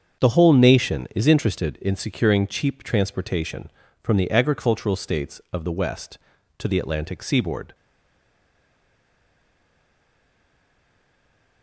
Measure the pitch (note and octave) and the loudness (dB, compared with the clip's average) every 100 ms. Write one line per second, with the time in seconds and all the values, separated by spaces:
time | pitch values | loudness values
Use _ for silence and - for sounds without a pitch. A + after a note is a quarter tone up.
0 | _ _ B2+ C3+ E3+ C#3 B2 C3 - C#2+ | _ _ 0 4 6 8 8 6 2 -6
1 | B1+ - B2+ D#3 G#2 - D#2+ - G2 F#2+ | -4 0 2 4 2 -2 -6 -4 -4 -4
2 | G#2+ - A2+ G2+ G2 - C#3 - - A2 | -6 0 2 2 0 -2 -4 -6 -4 -2
3 | F#2+ - - F2 D#2+ - - _ _ _ | -2 -4 -4 -6 -6 -10 -14 _ _ _
4 | - G2+ F#2 A2+ C3 C#3+ B2 A2+ G#2+ F#2+ | -2 0 2 0 0 -2 -2 -2 -2 -4
5 | - E2 C#2 - _ F2 E2 E2+ E2 A1+ | -4 -4 -4 -12 _ -8 -6 -4 -6 -6
6 | - - _ _ _ _ G2+ F#2 - D#2 | -16 -20 _ _ _ _ -4 -2 -2 -6
7 | D#2 F#2 - C3+ F2+ C2 - _ _ _ | -6 -12 -2 -2 -2 -8 -10 _ _ _
8 | _ _ _ _ _ _ _ _ _ _ | _ _ _ _ _ _ _ _ _ _
9 | _ _ _ _ _ _ _ _ _ _ | _ _ _ _ _ _ _ _ _ _
10 | _ _ _ _ _ _ _ _ _ _ | _ _ _ _ _ _ _ _ _ _
11 | _ _ _ _ _ _ | _ _ _ _ _ _